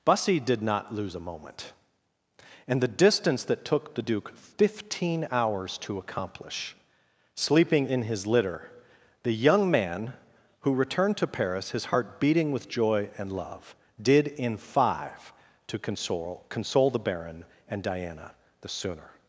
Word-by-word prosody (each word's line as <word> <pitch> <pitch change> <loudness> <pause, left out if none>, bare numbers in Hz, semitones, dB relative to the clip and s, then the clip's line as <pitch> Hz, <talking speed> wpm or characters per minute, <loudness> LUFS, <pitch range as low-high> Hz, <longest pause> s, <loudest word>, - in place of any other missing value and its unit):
Bussy 190 -2 +4
did 120 -4 0
not 105 +1 -2
lose 105 -4 -5
a 90 - -8
moment, 85 -4 -12 0.9
and 125 +1 +1
the 125 - +4
distance 170 - +5
that - - -2
took 150 -2 -1
the 120 - -3
duke 115 -3 -3
fifteen 195 -6 -1
hours 110 -7 -1
to 105 - -6
accomplish, 95 - -7 0.6
sleeping 155 -2 +4
in 130 -2 0
his 110 -3 -4
litter, 120 +2 +1 0.5
the 120 - +1
young 155 - +5
man, 110 - 0 0.5
who 140 -2 +2
returned 140 +11 +1
to 170 - +1
Paris, 95 -5 -3
his - - -3
heart - - -1
beating 150 +1 +4
with 125 - -5
joy 110 -3 +1
and 100 -2 -7
love, 90 -5 -9 0.3
did 145 +6 +6
in 125 -6 -4
five, - - -1 0.3
to - - -6
console 85 +1 -5
console 130 +4 +2
the 120 - -1
baron 85 -4 -6 0.3
and 105 -1 -5
Diana 85 -4 -6 0.3
the - - -14
sooner. - - -7
120 Hz, 145 wpm, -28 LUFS, 100-145 Hz, 0.9 s, did